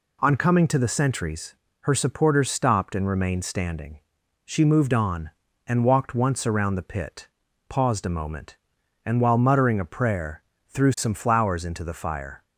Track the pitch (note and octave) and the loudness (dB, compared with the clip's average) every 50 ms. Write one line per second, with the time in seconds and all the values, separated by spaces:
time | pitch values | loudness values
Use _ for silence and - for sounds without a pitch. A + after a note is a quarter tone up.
0 | _ _ _ _ - C#3 C#3+ - - F3+ F3 F3 E3+ - - C#3 B2 A2 - - | _ _ _ _ 2 2 2 2 2 4 4 4 4 4 2 0 0 0 0 0
1 | D3 C3+ A#2+ - F2 D#2 D#2+ D#2+ - - _ _ _ _ _ _ - - C#3 - | 0 0 0 -2 -6 -6 -6 -8 -12 -16 _ _ _ _ _ _ -2 -2 0 0
2 | - C3 - - D#3 D#3 D3 C#3+ C3+ - - - - C3 A2 F#2+ F#2 - - G2 | 0 -4 0 2 2 4 4 4 2 0 -2 0 2 2 2 2 0 -2 -2 -2
3 | F#2+ G2 G2 F#2+ F#2 F#2 F#2 F2+ F2+ - - G2 F2+ F2 E2 D2+ D2 D2 D#2 - | 0 0 0 0 0 0 -2 -2 -4 -4 -4 -4 -4 -4 -6 -8 -10 -14 -16 -20
4 | _ _ _ _ _ _ _ _ _ - - - D#3 D3+ D3+ D#3 D3 B2 B2+ A#2 | _ _ _ _ _ _ _ _ _ -6 0 2 2 4 4 2 2 2 2 0
5 | A2 G2 F2 E2+ D#2+ D#2 _ _ _ _ _ _ _ - A#2+ A#2+ A#2 B2 C3 C3+ | 0 0 -2 -6 -8 -12 _ _ _ _ _ _ _ -2 0 2 4 4 4 2
6 | - - - A#2+ B2 C3+ C3 - - B2 G#2+ G#2+ G2+ G2+ G2 F#2 E2+ - - G#2 | 0 -2 -2 0 0 0 0 -2 -2 -2 0 0 0 0 -2 -4 -6 -6 -8 -8
7 | D#2 - _ - - _ _ _ _ _ _ _ _ _ - C3+ C3 B2+ A2 G2 | -8 -8 _ -18 -20 _ _ _ _ _ _ _ _ _ -2 0 0 0 0 -2
8 | - G2+ F2 D#2+ D#2 D2+ D#2 D2 - - - _ _ _ _ _ _ _ _ _ | -4 -4 -4 -4 -4 -6 -8 -10 -12 -16 -20 _ _ _ _ _ _ _ _ _
9 | _ A2 A#2 B2 A#2+ A#2+ A#2+ A#2 A#2+ C3 C#3 C#3 C3 B2 A2 G2+ F2+ - - - | _ -2 0 2 2 4 4 4 4 4 4 4 4 2 2 0 -4 -6 -4 -2
10 | B2+ A#2 G#2 F2 D#2+ D#2 D#2 - _ _ _ _ _ _ - C3+ C#3 C#3 B2 - | -2 -2 0 -2 -4 -8 -10 -14 _ _ _ _ _ _ -2 2 2 2 2 2
11 | - A#2 G2+ - - A#2+ A2+ A2+ A2 G2+ F2+ E2+ E2+ E2+ E2+ - E2 E2 E2 - | -2 -4 -4 -2 0 2 2 2 2 0 -2 -4 -4 -8 -8 -6 -8 -8 -8 -8
12 | - E2+ D#2 C#2+ C#2 C2+ B1 - _ _ _ | -6 -6 -6 -6 -8 -12 -16 -18 _ _ _